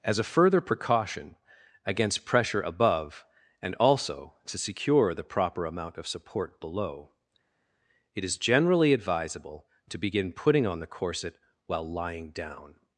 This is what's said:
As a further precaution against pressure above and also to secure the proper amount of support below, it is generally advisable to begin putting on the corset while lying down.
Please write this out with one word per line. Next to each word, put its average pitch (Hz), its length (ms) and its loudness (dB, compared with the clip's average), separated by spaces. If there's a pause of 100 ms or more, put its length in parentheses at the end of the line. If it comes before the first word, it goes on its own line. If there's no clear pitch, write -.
As 107 140 0
a 110 60 0
further 180 380 4
precaution - 720 0 (500)
against 104 400 0
pressure 113 360 2
above 82 640 0 (380)
and 95 140 -6
also 107 580 2 (140)
to - 100 -10
secure 110 560 2
the 82 100 -8
proper 90 440 -2
amount 82 320 -8
of 80 100 -12
support - 540 -8
below, 80 480 -8 (1040)
it 101 80 -4
is 92 140 -4
generally 160 560 4
advisable 80 720 -4 (240)
to - 80 -10
begin 95 340 -2
putting 147 340 2
on 87 140 -2
the 82 80 -8
corset - 480 -6 (320)
while 82 220 -4
lying 85 400 -6
down. 73 500 -12 (180)